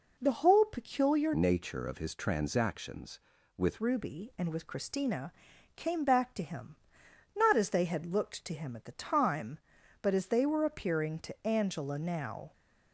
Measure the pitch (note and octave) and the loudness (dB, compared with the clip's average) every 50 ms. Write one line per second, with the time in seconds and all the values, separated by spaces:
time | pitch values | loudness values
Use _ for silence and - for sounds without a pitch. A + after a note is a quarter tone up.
0 | _ _ _ _ B3 C#4 A#3 - - F4 G4 G#4+ G#4+ G#4+ - A#3+ - - - - | _ _ _ _ 0 0 0 4 6 8 8 8 6 4 0 -10 -10 -8 -2 0
1 | C#4 C#4 D4+ D4+ D4 D#4+ D#4 D#2 F2 F2+ F2+ E2+ - - - C2 B1 B1+ C2 - | 2 2 4 2 2 0 2 4 4 4 4 2 0 -6 -6 -4 -4 -4 -6 -4
2 | D#2 D#2 - - - - F2 D2+ D2+ D2 - A#2+ A2+ G2+ - - - - - - | -6 -6 -6 -4 -2 -2 0 0 0 0 0 0 0 0 -4 -8 -12 -12 -12 -12
3 | - - - - _ _ _ _ _ _ _ - F2+ F2 - - G#3+ A#3+ C4 A#3 | -12 -14 -16 -20 _ _ _ _ _ _ _ 0 0 0 0 0 -2 0 0 -2
4 | - F2 A2+ D#3+ G#3 B3+ - - F3 E3+ D#3 D#3+ - - - - - - - C#4+ | -4 -6 -8 -10 -12 -12 -6 -4 -4 -4 -4 -6 -8 -8 -8 -8 -8 -6 -6 -4
5 | C#4+ C4 F#3 B2+ C3+ E3+ _ - - - - - - _ _ - - D#4+ F4 E4 | -2 -2 -2 -4 -6 -10 _ -18 -20 -20 -20 -20 -20 _ _ -6 -4 -2 -2 0
6 | D4 C4+ B3+ B3 B3 - _ - E3+ C#3 F3 A#2 A2+ - - _ _ _ _ - | 2 4 4 4 2 -2 _ -8 -8 -6 -8 -10 -10 -12 -18 _ _ _ _ -20
7 | - - - - _ _ _ G4+ A4 A4+ G4+ A#3+ G3+ - - F3 F3+ E3 F3+ D3+ | -20 -20 -20 -20 _ _ _ 2 4 6 6 4 2 2 2 2 2 2 0 -4
8 | E3 E3+ F3 G#3 - - - - _ - E3 C#3+ D#3+ C3 A#2 A2+ _ - - - | -4 0 -2 -2 -2 -2 -8 -14 _ -8 -6 -6 -6 -6 -8 -8 _ -14 -14 -12
9 | - - - D4+ B3+ F#3+ D3 D#3 G#2+ A2 D#3 - _ _ _ _ _ - - _ | -6 0 2 2 4 2 0 -2 -6 -8 -10 -12 _ _ _ _ _ -20 -20 _
10 | - G3+ F#3+ F#3+ F#3 - - A#3 C4+ D4 D#4 D#4 D#4 D4+ D4+ - - F#3+ E3 D#3 | 0 2 2 2 0 2 2 2 2 2 2 2 0 0 -2 -2 -2 0 0 0
11 | D#3 D#3 D#3 D#3+ - - - _ - A3 A3 A3 G#3 F#3+ - E3+ C#3+ C#3 C#3+ D3 | 0 -2 -4 -6 -8 -12 -14 _ -2 0 2 2 2 0 -2 -4 -4 -4 -4 -4
12 | D#3+ F3 F3 D#3+ C#3 A2+ G#2 - - - _ _ _ _ _ _ _ _ | -2 -2 -4 -4 -4 -6 -8 -10 -12 -14 _ _ _ _ _ _ _ _